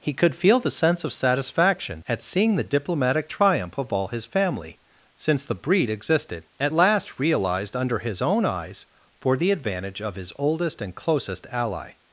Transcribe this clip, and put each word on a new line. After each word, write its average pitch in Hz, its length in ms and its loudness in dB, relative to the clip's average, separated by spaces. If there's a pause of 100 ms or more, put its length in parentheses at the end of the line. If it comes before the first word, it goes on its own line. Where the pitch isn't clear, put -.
He 143 140 -2
could 151 200 4
feel 220 240 6
the 180 120 0
sense 170 320 2
of 147 100 -4
satisfaction 135 920 0
at 117 160 -2
seeing 214 320 2
the 135 80 0
diplomatic 143 680 0
triumph 139 480 0
of 127 160 -4
all 98 140 0
his 117 180 -6
family, 170 540 -4 (360)
since 143 300 0
the - 80 -4
breed 143 380 0
existed, 107 540 -2 (140)
at 147 140 0
last 185 480 2
realized 104 560 2
under 123 240 0
his 104 220 -4
own 190 240 2
eyes 90 400 -4 (340)
for 131 160 2
the 170 160 2
advantage 98 500 -4
of 107 140 -4
his 92 220 -8
oldest 156 440 -2
and 92 140 -6
closest - 520 -2
ally. 113 480 -4 (180)